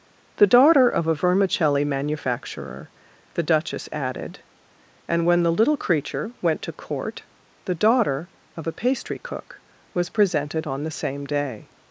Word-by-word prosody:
"The 205 +3 +6
daughter 265 -1 +8
of 165 - -1
a 165 - +4
vermicelli 165 -4 +2
manufacturer," 140 -3 -4 0.5
the 170 - 0
Duchess 155 -1 -1
added; 130 -4 -5 0.7
"and 170 0 0
when 175 0 +4
the 170 - +3
little 225 - +3
creature 175 - -2
went 165 -3 0
to - - -5
Court, - - -6 0.4
the 180 - -1
daughter 195 - +2 0.3
of 165 - -8
a 165 - -1
pastry 255 +8 -2
cook - - -10 0.3
was 175 0 0
presented 160 -6 0
on 135 +1 -4
the 160 - -4
same 140 -2 -4
day. 145 -6 -3
165 Hz, 145 wpm, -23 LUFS, 145-190 Hz, 0.7 s, daughter